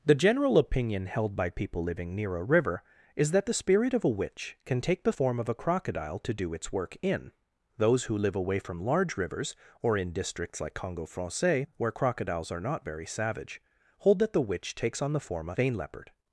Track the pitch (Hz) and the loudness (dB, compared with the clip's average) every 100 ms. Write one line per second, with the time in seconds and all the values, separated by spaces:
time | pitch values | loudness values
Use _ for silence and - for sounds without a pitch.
0 | - 143 180 254 285 196 - 131 117 98 | 6 6 6 4 6 6 6 2 2 0
1 | 95 - 107 101 90 - 101 87 85 82 | -2 -2 -2 0 -2 -2 -4 -2 -2 -4
2 | 87 95 104 87 98 170 117 87 _ _ | -4 -4 -2 -4 2 4 4 -4 _ _
3 | _ - 151 190 - - - 196 247 240 | _ 0 2 2 0 -2 4 4 4 2
4 | 151 101 85 - - - - 123 139 180 | 2 0 -4 -6 -14 -14 -2 -2 0 0
5 | 226 - 131 120 117 113 - 180 - 85 | 0 2 0 2 -2 -2 0 0 -2 -6
6 | 78 87 - 104 87 80 - 95 87 - | -6 -6 -4 -4 -4 -4 -4 -4 -4 -4
7 | 185 180 64 _ _ _ _ - 110 123 | -2 -2 -6 _ _ _ _ 2 4 4
8 | - 104 101 95 90 95 - 87 101 160 | 2 0 2 0 0 -2 -2 -6 0 0
9 | 180 - 87 - 139 - - _ 123 104 | 0 -2 -4 -4 -6 -10 -20 _ 0 2
10 | 90 85 90 - 85 - 78 - 95 85 | 0 -4 -4 -4 -6 -6 -8 -6 -8 -8
11 | 80 - 90 - 180 139 143 _ 117 - | -8 -6 -6 0 2 2 -2 _ -4 0
12 | 131 - 95 85 82 87 107 160 82 78 | 0 0 -4 -4 -4 -6 -4 -4 -6 -8
13 | 80 - 110 113 - - _ _ _ _ | -8 -4 -4 -4 -10 -16 _ _ _ _
14 | 196 196 220 180 110 87 - - 117 - | 4 4 4 2 0 -2 -4 -4 -4 -2
15 | 143 151 - 85 80 92 131 110 71 - | -2 -2 -4 -6 -4 0 0 0 -6 -12
16 | - _ _ | -18 _ _